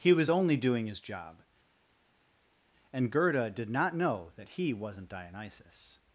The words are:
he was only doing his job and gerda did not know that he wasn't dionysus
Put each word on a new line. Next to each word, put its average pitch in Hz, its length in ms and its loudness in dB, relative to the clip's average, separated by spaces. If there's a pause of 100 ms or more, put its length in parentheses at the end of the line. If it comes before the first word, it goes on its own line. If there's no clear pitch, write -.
he 180 100 8
was 160 180 4
only 170 260 4
doing 120 320 2
his 101 140 -8
job 82 420 -12 (1500)
and 127 180 0
gerda 143 400 2
did 107 180 -6
not 165 280 0
know 113 400 -2
that 107 100 -16
he 175 260 -2
wasn't 98 360 -8
dionysus 95 920 -14 (160)